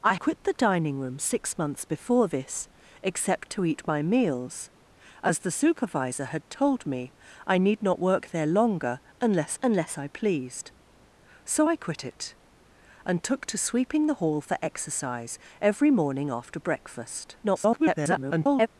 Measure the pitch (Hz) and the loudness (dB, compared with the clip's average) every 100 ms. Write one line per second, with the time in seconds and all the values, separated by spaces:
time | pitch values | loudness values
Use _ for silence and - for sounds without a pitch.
0 | - 185 - - - 339 233 180 156 139 | 2 2 -2 -2 -4 2 4 4 0 -2
1 | 131 131 - - - - 151 139 - 151 | -6 -4 -4 -2 -4 -4 -4 -4 -6 -6
2 | - 247 208 135 135 - - - - - | 2 2 2 0 -6 -10 -12 -18 -20 -8
3 | - - - 185 - - 175 - - 151 | -6 -2 -2 -2 -2 -2 0 0 -2 0
4 | 156 247 214 127 127 - - _ _ _ | 2 2 2 0 -6 -12 -16 _ _ _
5 | - - 190 165 185 - 311 330 226 151 | -20 -4 -2 0 -2 0 0 2 -2 -2
6 | 127 127 135 160 - - 285 254 160 127 | -4 -4 -6 -6 -10 0 2 2 -2 -6
7 | 123 _ - - - 185 190 208 196 180 | -6 _ -20 -10 0 4 4 4 0 2
8 | 185 185 - 170 156 185 233 180 127 123 | 2 0 0 -2 2 4 2 2 -2 -4
9 | - _ 240 180 143 - 254 202 151 - | -10 _ 2 2 0 -2 2 2 0 -6
10 | 143 - 214 156 127 - - - _ _ | -10 -2 0 0 -4 -12 -16 -20 _ _
11 | - _ - - - - 311 330 - 151 | -20 _ -20 -20 -4 2 2 2 -4 -8
12 | 131 - - - _ _ _ _ - - | -10 -10 -14 -14 _ _ _ _ -20 -10
13 | - 180 - 262 - 220 - 240 254 311 | -2 -2 0 -4 -2 -4 -2 0 0 2
14 | 302 277 160 151 - - 160 - - - | 0 2 0 0 -2 -4 -4 -6 -8 -6
15 | 135 123 117 - - - 208 208 294 247 | -4 -6 -8 -14 -16 0 0 4 4 6
16 | 147 135 143 120 - 156 - 151 - - | 2 0 -2 -4 -6 -8 -4 -4 -6 -12
17 | 113 - - - 208 190 208 233 311 - | -12 -12 -14 -4 -2 2 2 4 2 2
18 | 147 175 135 165 269 277 220 | 0 0 0 0 2 4 2